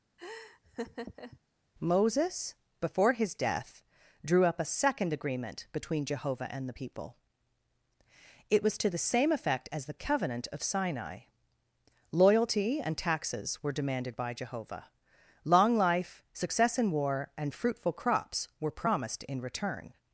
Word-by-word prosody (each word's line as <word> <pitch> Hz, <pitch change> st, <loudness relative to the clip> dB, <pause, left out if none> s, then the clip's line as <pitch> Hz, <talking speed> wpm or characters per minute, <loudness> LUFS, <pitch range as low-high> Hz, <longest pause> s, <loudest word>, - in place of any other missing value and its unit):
Moses 225 Hz, -, +1 dB, 0.2 s
before 185 Hz, +9 st, +3 dB
his 220 Hz, -7 st, -1 dB
death -, -, -3 dB, 0.4 s
drew 180 Hz, +3 st, +6 dB
up 170 Hz, 0 st, 0 dB
a 165 Hz, -, -1 dB
second 205 Hz, -, +2 dB
agreement 130 Hz, -5 st, -5 dB
between 155 Hz, -2 st, -3 dB
Jehovah 135 Hz, -2 st, -4 dB
and 135 Hz, -1 st, -7 dB
the 125 Hz, -, -8 dB
people. 125 Hz, 0 st, -11 dB, 1.3 s
It 210 Hz, 0 st, +4 dB
was 215 Hz, -1 st, +2 dB
to 210 Hz, -, +2 dB
the 170 Hz, -3 st, -4 dB
same 265 Hz, -, +5 dB
effect 130 Hz, -, -1 dB
as 150 Hz, -4 st, -4 dB
the 150 Hz, -, -7 dB
covenant 125 Hz, -, -2 dB
of 145 Hz, -, -8 dB
Sinai. 180 Hz, -, -1 dB, 0.9 s
Loyalty 215 Hz, -, +5 dB
and 160 Hz, -, -3 dB
taxes 160 Hz, -3 st, -1 dB
were 145 Hz, -1 st, -3 dB
demanded 130 Hz, -4 st, -3 dB
by 120 Hz, 0 st, -4 dB
Jehovah; 120 Hz, -2 st, -9 dB, 0.6 s
long 190 Hz, +8 st, +6 dB
life, 180 Hz, -2 st, +1 dB
success 230 Hz, +7 st, +3 dB
in 215 Hz, -8 st, +2 dB
war, 140 Hz, -2 st, -1 dB
and 145 Hz, -2 st, -4 dB
fruitful 225 Hz, -8 st, -2 dB
crops 240 Hz, +8 st, 0 dB
were 155 Hz, -1 st, -2 dB
promised 195 Hz, -, -2 dB
in 135 Hz, -1 st, -6 dB
return. 125 Hz, -1 st, -6 dB
170 Hz, 130 wpm, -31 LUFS, 140-210 Hz, 1.3 s, drew